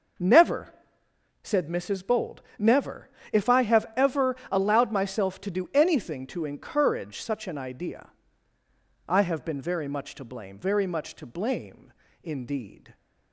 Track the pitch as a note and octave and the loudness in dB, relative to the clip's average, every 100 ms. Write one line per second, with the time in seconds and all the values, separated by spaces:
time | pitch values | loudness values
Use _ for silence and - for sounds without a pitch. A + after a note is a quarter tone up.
0 | _ _ F3+ C4+ C4+ A2 E2+ - _ _ | _ _ 6 6 6 0 -8 -20 _ _
1 | _ _ _ _ - F#3+ D#3 F3 - F#3+ | _ _ _ _ -2 0 0 -4 -2 -6
2 | F#3 A#3+ A2 - _ - G#3+ C4+ D#3 F2 | 0 0 0 -10 _ 0 4 4 0 -12
3 | - _ - G#3 G3 B3+ G#3+ A3+ A3 - | -16 _ 0 0 4 2 4 2 2 0
4 | C4+ C#4 C4 B3+ - G3 G3 G#3+ A3+ G#3 | 2 2 -2 -2 -2 0 4 2 2 0
5 | G3 - F#3+ - G3+ E3+ F#3 C#4 F4 D4+ | -2 0 -2 -2 -6 -6 0 2 4 2
6 | - C3+ C3 F3+ D3+ C#3+ - D4 C#4 B2+ | -2 -8 -6 -4 -4 -6 -4 2 2 0
7 | G2+ - - G#3+ - D3+ C3 B2+ F3 - | -6 -10 -6 -6 -4 -6 -8 -6 -8 -8
8 | - _ _ _ _ _ _ _ _ _ | -16 _ _ _ _ _ _ _ _ _
9 | - F#3+ F3 D#3+ E3 C#3+ C#3 F3+ C#3+ C#3+ | 0 0 2 -2 -4 -6 -4 -4 -2 -6
10 | C#3 - A#2+ B2+ G2 G2 F#3 G#3 F#3+ E3+ | -8 -14 -12 -10 -12 -6 0 0 0 -2
11 | - - C3 E3 A3+ G3+ G2+ F#2+ G2 _ | -6 -14 -12 -6 -2 -4 -6 -16 -20 _
12 | _ _ E3+ C#3+ A#2+ C#3 G#2 F2 - _ | _ _ -8 -6 -4 -6 -6 -16 -20 _
13 | _ _ _ | _ _ _